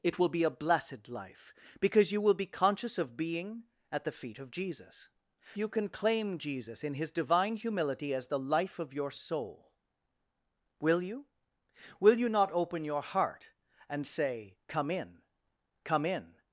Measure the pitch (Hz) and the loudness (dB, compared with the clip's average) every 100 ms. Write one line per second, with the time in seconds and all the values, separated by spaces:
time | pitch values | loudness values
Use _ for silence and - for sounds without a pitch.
0 | 175 - 175 165 160 131 151 165 - 123 | -2 2 2 4 0 0 2 2 2 -8
1 | 104 117 95 - - - - - 196 220 | -10 -10 -10 -18 -20 -20 -20 -2 4 6
2 | 180 208 208 196 190 - 190 202 240 202 | 4 4 4 4 0 2 2 4 0 0
3 | 139 117 165 165 190 233 - _ _ 147 | -2 -4 -4 -4 -6 -12 -16 _ _ -4
4 | 156 - 127 107 131 165 190 147 - - | -4 -6 -12 -12 -10 -6 -4 -6 -8 -12
5 | - _ _ _ - 202 214 220 202 - | -12 _ _ _ -12 -6 -2 -2 -4 0
6 | 214 226 214 170 147 135 117 113 147 139 | 0 2 -2 -4 -4 -6 -6 -4 -4 -2
7 | 156 - 135 170 202 226 233 202 151 131 | -2 -2 2 2 2 -2 -2 0 -2 -2
8 | 143 131 127 139 131 151 185 - 147 139 | -2 -2 -2 -2 2 0 0 -6 -8 -4
9 | 143 - - 156 107 76 _ _ _ _ | -4 -4 -2 -4 -4 -12 _ _ _ _
10 | _ _ _ _ _ _ _ _ 151 175 | _ _ _ _ _ _ _ _ 2 2
11 | 180 247 285 _ _ _ _ - - - | 0 -10 -14 _ _ _ _ -20 -20 6
12 | 202 233 240 214 196 175 170 170 151 147 | 6 6 2 4 4 2 0 -4 -4 -4
13 | - 190 165 - - _ _ _ - 143 | -2 0 0 -2 -20 _ _ _ -8 -4
14 | 143 - 139 120 101 _ - 160 143 180 | 0 2 0 -2 -10 _ -4 -2 -2 -4
15 | 95 85 _ _ _ _ _ _ - 156 | -6 -14 _ _ _ _ _ _ 0 0
16 | 160 170 85 _ _ | 2 -4 -6 _ _